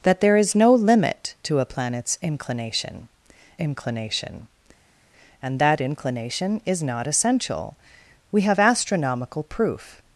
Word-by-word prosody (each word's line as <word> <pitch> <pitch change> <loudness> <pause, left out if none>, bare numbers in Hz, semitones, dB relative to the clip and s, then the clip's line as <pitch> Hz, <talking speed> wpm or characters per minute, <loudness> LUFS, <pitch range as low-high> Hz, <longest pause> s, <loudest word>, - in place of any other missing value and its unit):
That 185 0 +3
there 205 0 +6
is 210 0 +3
no 225 +4 +8
limit 230 -2 +3
to 150 -4 0
a 130 - +1
planet's 120 -2 -4
inclination 125 -8 -5 0.5
inclination, 120 -8 -5 0.9
and 130 0 -5
that 150 0 +3
inclination 130 - -4
is 185 -4 -2
not 120 0 -4
essential, 235 +11 0 0.6
we 210 0 +3
have 205 0 +2
astronomical 155 - +1
proof. 220 +8 -5
150 Hz, 120 wpm, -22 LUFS, 130-205 Hz, 0.9 s, no